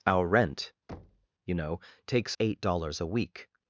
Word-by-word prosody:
Our 90 -2 +6
rent, - - +3 0.7
you 90 - -1
know, 85 +1 -3 0.3
takes 120 -5 +1
eight 110 -2 +1
dollars 80 -4 -1
a 85 - -2
week. 115 +3 -3
90 Hz, 145 wpm, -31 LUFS, 85-105 Hz, 0.7 s, Our